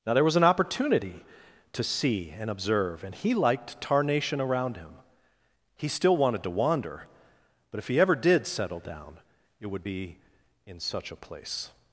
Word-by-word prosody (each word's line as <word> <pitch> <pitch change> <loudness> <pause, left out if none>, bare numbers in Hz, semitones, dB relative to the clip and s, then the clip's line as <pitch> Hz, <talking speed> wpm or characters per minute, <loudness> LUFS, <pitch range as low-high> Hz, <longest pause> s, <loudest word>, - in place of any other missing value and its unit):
Now 115 - +1
there 130 - +6
was 160 +1 +3
an 175 - +6
opportunity 180 - +3 0.5
to - - -3
see 100 - -1
and 110 0 -6
observe, 95 -4 -1
and 95 -1 -11
he 220 +5 0
liked 120 - 0
tarnation 145 0 +1
around 130 -2 -2
him. 80 -1 -17 0.8
He 150 - -4
still 180 +4 +3
wanted 125 - +1
to 95 - -4
wander, 90 - -1 0.6
but - - -8
if - - -11
he 130 - +1
ever 185 -2 +6
did 170 +2 +4
settle 90 -5 -4
down, 80 -1 -14 0.4
it 105 - -10
would 95 -2 -8
be 95 -3 -8 0.5
in 90 - -17
such 80 - -5
a - - -12
place. - - -9
120 Hz, 170 wpm, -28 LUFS, 95-150 Hz, 0.8 s, there